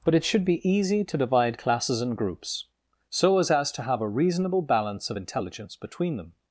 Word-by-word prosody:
But 165 - +4
it 165 - +4
should 195 +2 +2
be 180 0 +1
easy 200 +2 +2
to 165 -4 -4
divide 120 -3 +2
classes 120 0 0
and 120 -2 -2
groups 90 - -5 0.4
so 190 +2 +4
as 175 -2 +2
as 145 -2 +3
to - - -7
have 125 -4 -1
a 110 - -2
reasonable 180 - +1
balance 105 - -1
of - - -6
intelligence 95 -3 -8
between 175 -4 -5
them. 85 -4 -13
145 Hz, 205 wpm, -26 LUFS, 115-180 Hz, 0.4 s, But